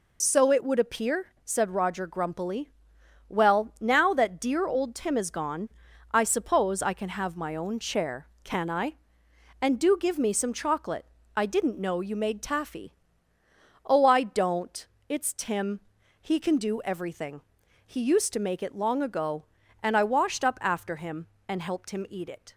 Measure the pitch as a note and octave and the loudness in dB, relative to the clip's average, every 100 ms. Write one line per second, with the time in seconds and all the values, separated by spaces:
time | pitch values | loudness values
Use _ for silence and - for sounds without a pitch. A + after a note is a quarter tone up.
0 | _ _ - C#4+ C4+ C#4 C4+ B3+ A#3+ - | _ _ 2 4 6 4 2 0 0 -2
1 | A3+ E4+ F#4 _ - - G#3 F#3 F3+ F3+ | -2 -2 -6 _ -6 -2 0 0 -2 -2
2 | F3+ F#3 F3 F3 F3+ G3+ D4 _ _ _ | -8 -4 -4 -4 -6 -6 -8 _ _ _
3 | _ - _ G3 G#3+ G3+ A3 _ A3 C4 | _ -20 _ 4 6 6 0 _ 2 4
4 | F4+ C#4+ G#3+ F3+ A#3+ D4 F#4 C4 C4+ A#3 | 4 4 2 0 -2 -2 0 0 -2 -4
5 | E4+ C4 F#3 E3+ D3+ D#3 G#3+ - - - | -2 -2 -2 -4 -4 -6 -8 -12 -20 -20
6 | - A3+ A3 A#3+ - E4+ F#3+ F#3+ - F#3 | -2 0 2 -2 2 2 2 0 -2 -4
7 | F#3 G3 F#3+ F3 D#3 D#3 F3+ A3+ - G#3+ | -8 -4 -6 -4 -6 -4 -4 -6 -2 -2
8 | D#3 B2+ - _ - F#3+ E3+ E3+ B3+ - | -2 -4 -12 _ -6 -4 -2 -2 -4 -6
9 | _ _ _ _ _ - C4+ A#3+ F4 F#4+ | _ _ _ _ _ -2 0 4 4 4
10 | F4 D#4 A3+ F#3+ B3 A#3 D4+ D4+ - D#3+ | 2 0 0 0 -2 -2 0 0 -2 -8
11 | - _ _ - G#3 F4+ D#4 G3 F#3+ F3+ | -8 _ _ -2 0 2 0 -2 -2 -2
12 | G3 G#3+ G#3+ G#3+ - D4 D4 - F#2+ _ | -2 -2 -2 -4 -4 -4 -4 -12 -16 _
13 | _ _ _ _ _ _ _ _ - C4+ | _ _ _ _ _ _ _ _ 2 6
14 | C4+ B3+ A3+ G#3 F#3 F3 F3+ - - _ | 8 6 2 0 0 0 -4 -14 -18 _
15 | _ D4 - - - G3+ G3+ G3+ _ _ | _ -4 -4 -6 -4 -4 -4 -6 _ _
16 | _ _ - D#4+ - D4 G#3+ A3 - F3 | _ _ -2 0 2 2 0 -2 -4 -4
17 | F3 E3 D3 D3 _ _ _ _ _ C4 | -6 -6 -8 -10 _ _ _ _ _ -4
18 | A#3 F#4+ - A#3 G3 F3+ F#3+ G3+ G#3 B3+ | 2 2 2 -2 -2 -2 -6 -2 0 0
19 | C#4 E3+ D#3 D#3 - _ _ _ A3 G#3 | -2 -2 -2 -4 -8 _ _ _ 2 4
20 | G#3 C4 F#4+ - B3+ B3+ G3 F3 - D#3+ | 4 2 2 0 -2 0 -2 -2 -4 -8
21 | E3+ D#3+ E3 _ - F#3+ E3 F#3 - G3 | -6 -8 -10 _ -8 -6 -4 -8 -6 -8
22 | G3 G3 F3 - - | -8 -8 -10 -12 -18